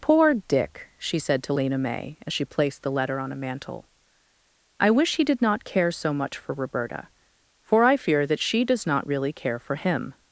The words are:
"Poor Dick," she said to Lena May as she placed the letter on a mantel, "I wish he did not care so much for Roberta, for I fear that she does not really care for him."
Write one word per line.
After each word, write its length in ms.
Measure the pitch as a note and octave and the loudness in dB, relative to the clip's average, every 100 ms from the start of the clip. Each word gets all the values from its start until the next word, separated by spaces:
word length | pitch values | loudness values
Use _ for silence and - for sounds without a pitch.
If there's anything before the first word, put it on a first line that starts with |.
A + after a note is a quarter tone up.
"Poor 320 | - D#4 D#4 | 4 6 6
Dick," 560 | B3+ - C3+ G2 - - _ | 4 2 0 0 -8 -20 _
she 220 | - E3 | -4 -4
said 240 | - C3+ | 0 -2
to 100 | - | 0
Lena 260 | C#3+ C3+ C3+ | 0 0 0
May 400 | C3 A2 - D3+ - | -2 -4 -8 -12 -10
as 80 | |
she 140 | - C#3 | -6 -4
placed 360 | - D3 - | 0 0 -2
the 80 | C#3 | -4
letter 280 | C3+ C3 C3+ | -2 -2 -4
on 120 | C3+ | -6
a 40 | C3+ | -8
mantel, 500 | C3 C3 - A#2 - _ _ _ _ _ _ _ _ _ | -8 -8 -10 -14 -16 _ _ _ _ _ _ _ _ _
"I 100 | G#3 | 2
wish 260 | A3+ E4+ - | 4 2 2
he 80 | |
did 180 | D4 C4+ | 0 2
not 220 | A3 G#3 | 2 0
care 280 | - F#3+ F3 | -2 0 0
so 220 | - D#3 | -2 -4
much 240 | C#3+ C3+ - | -2 -4 -6
for 160 | - | -10
Roberta, 540 | C#3+ C3 B2+ A#2+ C#2 - _ _ _ _ _ | -6 -4 -4 -6 -8 -14 _ _ _ _ _
for 220 | _ A3 | _ 4
I 120 | A#3+ C#4 | 6 4
fear 300 | - D3 C#3+ | 2 2 2
that 140 | D3+ | 0
she 240 | - A3+ | 0 0
does 220 | B3 B3+ - | 2 0 0
not 200 | C#3+ - | -2 0
really 260 | C#3 C#3 | -2 -2
care 260 | - C3 A#2+ | -2 -4 -4
for 160 | - C#3+ | -4 -2
him." 380 | F#3 D3 C3+ - _ | 0 -2 -4 -14 _